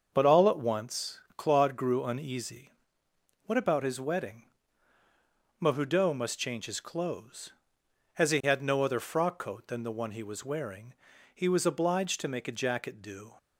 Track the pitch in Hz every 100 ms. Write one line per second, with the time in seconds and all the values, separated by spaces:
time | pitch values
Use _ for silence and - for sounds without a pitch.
0 | _ - 139 165 202 175 117 107 120 -
1 | - - _ - 160 143 139 127 131 127
2 | 131 123 147 127 113 120 - _ _ _
3 | _ _ _ _ - 240 190 147 131 127
4 | 131 175 113 113 _ _ _ _ _ _
5 | _ _ _ _ _ _ 160 131 139 175
6 | 190 135 120 - 139 117 110 101 - 165
7 | 175 101 113 - - _ _ _ _ _
8 | _ - 160 151 139 135 139 139 135 123
9 | - 160 175 175 120 104 - 120 117 110
10 | 113 104 104 104 131 151 123 95 117 -
11 | _ - - _ 180 180 175 151 170 185
12 | 190 - 151 127 123 117 127 123 - 113
13 | 101 98 110 - _